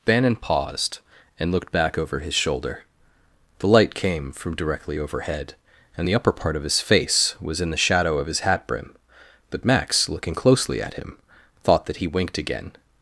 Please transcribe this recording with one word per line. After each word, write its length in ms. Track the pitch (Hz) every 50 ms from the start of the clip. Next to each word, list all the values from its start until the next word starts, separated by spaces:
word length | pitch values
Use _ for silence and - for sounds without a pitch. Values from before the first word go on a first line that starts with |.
| _
Bannon 320 | - 113 120 131 127 117
paused 640 | - - - 82 73 - - - - - - - - _ _ _ - _ _ _ -
and 120 | 82 87
looked 200 | 90 90 - -
back 260 | - 85 82 80 -
over 220 | 80 78 71 71 69
his 140 | 76 78 -
shoulder. 520 | - - 80 71 64 62 62 60 - - _ _ _ _ _ _ _ _ _ _ _ _ _ _ _
The 80 | -
light 260 | 98 110 113 101 - -
came 380 | - - 95 85 78 69 67
from 240 | - - - 87 80
directly 440 | 78 82 76 76 - - - 76
overhead, 580 | 78 76 73 - 64 - - 73 73 69 - - _ _ _ _ _ _ _ _
and 100 | - 87
the 80 | 90 98
upper 180 | - - 113
part 240 | - - - 82 76
of 80 | 76 71
his 160 | 76 - -
face 540 | - - 110 87 - - - - - - - -
was 200 | 90 78 80 85
in 100 | 90 82
the 60 | -
shadow 420 | - - - 95 87 87 82 78 71
of 100 | 71 76
his 120 | 80 -
hat 280 | - 95 95 - - -
brim, 260 | 62 58 - - - _ _ _ _ - - - _ _ _ _
but 160 | - - -
Max, 420 | 117 131 - - - - - - -
looking 280 | 80 - - - -
closely 460 | - - 127 135 - - - 67 53
at 120 | - - -
him, 240 | - - - - _ _ _ - - - _ _ _ _
thought 220 | - 85 80 -
that 100 | - - -
he 100 | 92 85
winked 300 | 80 92 92 80 - -
again. 340 | 73 - 65 52 50 - - - _ _ _ _